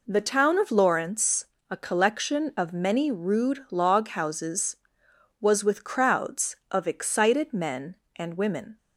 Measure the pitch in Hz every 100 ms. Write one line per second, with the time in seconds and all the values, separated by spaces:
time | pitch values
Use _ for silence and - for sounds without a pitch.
0 | - 202 208 269 294 359 415 214 190 165
1 | 165 214 - - - _ _ 190 - 180
2 | 196 220 - 294 311 - 175 180 185 233
3 | 302 196 175 214 247 269 - 180 180 202
4 | 220 196 156 156 160 175 - - _ _
5 | _ _ _ _ 208 208 208 202 - -
6 | 254 151 - - - - _ 190 175 -
7 | - - 214 269 302 196 160 131 143 -
8 | _ - 170 170 208 156 - 214 _